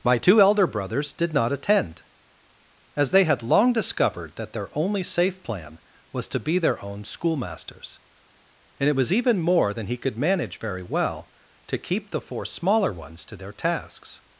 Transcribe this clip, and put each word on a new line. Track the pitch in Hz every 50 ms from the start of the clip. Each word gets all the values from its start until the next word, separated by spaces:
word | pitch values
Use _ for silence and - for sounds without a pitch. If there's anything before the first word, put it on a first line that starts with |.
| -
My | 123 123
two | 117 - 180 214 226
elder | 196 196 208 208 190
brothers | 135 107 104 95 92 107 131 147 -
did | - - 170 170
not | 156 135 117 120
attend, | 139 135 - - 214 196 123 82 82 - - _ _ _ _ _ _ _ _ _ _ _ _ _ _ _ _ _ _
as | 147 143 123
they | 180 190 185
had | 156 143 -
long | 120 117 147 185 233 254 233
discovered | 233 190 - - - 139 107 - 90 85 78 -
that | - 110 - -
their | 113 101 - -
only | 143 165 202 208 196 180
safe | - - - 175 196 185 - -
plan | - 107 90 80 76 80 - _ _ _ _ _ _
was | - 127 117
to | - - 123
be | 107 147 170 180
their | 165 143 117 - 98
own | 101 101 104 104
schoolmasters, | - - - - 170 160 143 107 87 82 - - - 82 - - - - - _ _ _ _ _ _ _ _ _ _ _ _ _ _ _ _
and | 139 147
it | 147
was | 135 127 113
even | 175 233 233 254 220 190
more | 160 170 185 170 117 101 101
than | 113 107
he | 95 123
could | 120 - 135 107
manage | 113 139 170 196 175 123 92 - -
very | - 107 92 92
well | 90 95 127 175 170 113 82 78 76 _ _ _ _ _ _ _ _ -
to | - 117
keep | - - 180 214 220 -
the | - 147
four | - - 127 117 101
smaller | - - - 165 185 214 226 202 127
ones | 95 85 76 76 80 82 -
to | - 107
their | 85 95 98
tasks. | - - - 170 170 120 76 - - - - - - - _ _ _